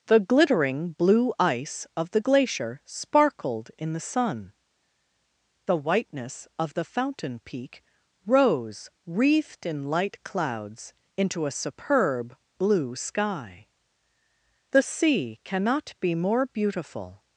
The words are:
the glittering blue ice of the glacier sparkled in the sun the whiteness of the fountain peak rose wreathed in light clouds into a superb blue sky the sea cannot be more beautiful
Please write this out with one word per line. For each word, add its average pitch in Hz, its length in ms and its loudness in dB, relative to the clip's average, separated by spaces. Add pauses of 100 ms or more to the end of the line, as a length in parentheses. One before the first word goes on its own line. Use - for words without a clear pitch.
the 226 120 8
glittering 175 720 2
blue 220 460 4
ice 143 560 -2
of 165 160 -4
the 220 100 2
glacier 226 640 0
sparkled 147 920 0
in 160 160 -4
the 165 60 -4
sun 143 540 -4 (1120)
the 185 100 2
whiteness 151 720 -4 (120)
of 160 140 -2
the 170 100 -4
fountain 175 560 -6
peak - 440 -14 (420)
rose 190 640 2 (160)
wreathed 277 600 0
in 151 180 -4
light 165 400 -4
clouds 113 680 -6 (240)
into 180 280 -2
a 143 60 -2
superb 139 840 0 (220)
blue 175 380 2
sky 131 720 -6 (1040)
the 269 120 6
sea 175 600 -2
cannot 220 560 -2
be 175 140 0
more 208 320 0
beautiful 160 760 -6 (140)